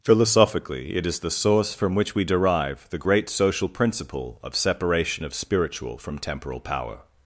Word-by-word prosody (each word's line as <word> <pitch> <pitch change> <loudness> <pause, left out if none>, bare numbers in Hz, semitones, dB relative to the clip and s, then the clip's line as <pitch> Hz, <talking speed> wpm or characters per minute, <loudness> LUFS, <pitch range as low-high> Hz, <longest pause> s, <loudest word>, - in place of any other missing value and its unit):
Philosophically 110 -1 +4
it 90 -1 -1
is 85 - -2
the 85 - -5
source 105 +4 +2
from 100 -3 -1
which 105 +1 0
we 100 - +2
derive 90 -7 +1
the - - -6
great 100 +3 +2
social 95 -1 +1
principle 115 - -3
of - - -11
separation 85 -2 +1
of - - -8
spiritual - - -2
from 75 - -10
temporal 65 -2 -7
power. - - -6
95 Hz, 165 wpm, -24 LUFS, 85-105 Hz, -, Philosophically